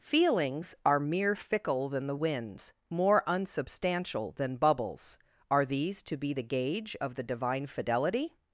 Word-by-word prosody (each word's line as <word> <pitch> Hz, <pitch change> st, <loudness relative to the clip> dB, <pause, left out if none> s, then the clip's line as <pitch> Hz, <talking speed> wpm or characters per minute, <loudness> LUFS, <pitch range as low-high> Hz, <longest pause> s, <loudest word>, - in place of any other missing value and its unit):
Feelings 175 Hz, -, +3 dB
are 145 Hz, -, +6 dB
mere 185 Hz, +8 st, +1 dB
fickle 140 Hz, -11 st, -1 dB
than 140 Hz, 0 st, -3 dB
the 140 Hz, -, -2 dB
winds, 140 Hz, -9 st, -3 dB, 0.2 s
more 185 Hz, +5 st, +5 dB
unsubstantial 180 Hz, -, 0 dB
than 130 Hz, -2 st, -3 dB
bubbles: 150 Hz, -1 st, +2 dB, 0.3 s
are 140 Hz, 0 st, +5 dB
these 150 Hz, +9 st, -1 dB
to 160 Hz, -, -4 dB
be 145 Hz, 0 st, -3 dB
the 130 Hz, -3 st, -4 dB
gauge 140 Hz, -, -2 dB
of 135 Hz, -3 st, -4 dB
the 130 Hz, -, -5 dB
divine 125 Hz, +3 st, -2 dB
fidelity? 230 Hz, -, -1 dB
145 Hz, 150 wpm, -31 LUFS, 130-185 Hz, 0.3 s, are